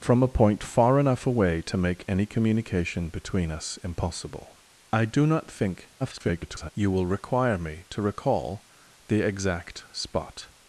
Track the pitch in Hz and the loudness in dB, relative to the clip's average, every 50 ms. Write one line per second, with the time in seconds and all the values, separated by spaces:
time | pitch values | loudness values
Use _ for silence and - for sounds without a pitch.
0 | - - 123 123 131 127 - - 117 104 104 - - - - 127 117 120 135 143 | 4 4 4 6 4 2 4 4 4 4 4 2 -4 -2 2 4 6 6 6 6
1 | 143 139 127 - - 135 123 117 98 90 82 82 - - - 95 90 87 90 - | 4 4 2 2 0 0 2 4 4 4 2 0 -2 -2 0 0 2 2 0 -2
2 | - - 98 92 104 - - 113 110 110 110 113 110 - - 90 85 - - 92 | -4 -2 0 0 0 0 0 0 2 2 2 0 -2 -2 -2 -2 -2 -2 -4 -6
3 | 85 82 - - - - - 95 85 80 78 80 - - - - - 92 85 - | -6 -6 -8 -10 -8 -4 -2 -2 -2 -2 -4 -6 -8 -12 -12 -10 -10 -8 -4 -4
4 | - 87 - - - 76 71 - - - - - _ _ _ _ _ _ - 113 | -4 -4 -4 -8 -12 -12 -12 -14 -16 -16 -20 -20 _ _ _ _ _ _ 0 0
5 | 113 110 - 143 147 156 156 160 - - - - 117 98 85 - - - _ _ | 0 2 2 2 4 4 2 0 -2 -8 -4 -2 -2 -2 -2 -6 -12 -20 _ _
6 | 131 - - - - 113 85 82 - - - - - 80 _ 117 101 98 92 92 | -8 -8 -8 -4 -2 -2 -2 -2 -6 -12 -12 -12 -12 -10 _ 0 0 2 2 2
7 | 90 90 95 - - - 135 127 127 123 107 90 85 80 76 82 92 _ - - | 2 0 -2 -4 -4 -2 0 0 2 2 0 -2 -4 -8 -8 -12 -14 _ -6 -2
8 | 101 101 - - - 139 120 82 62 55 95 110 _ _ - - - - - _ | -2 -2 -2 -2 -2 0 0 0 -2 -4 -8 -8 _ _ -20 -20 -20 -20 -20 _
9 | _ - 107 107 87 107 98 98 95 95 87 87 87 - - - - - - - | _ 0 0 2 2 0 -2 0 -2 -2 -2 -2 -6 -12 -16 -18 -18 -14 -12 -12
10 | - - - 90 76 - - - - - - - _ | -12 -6 -6 -6 -6 -6 -16 -18 -18 -18 -20 -20 _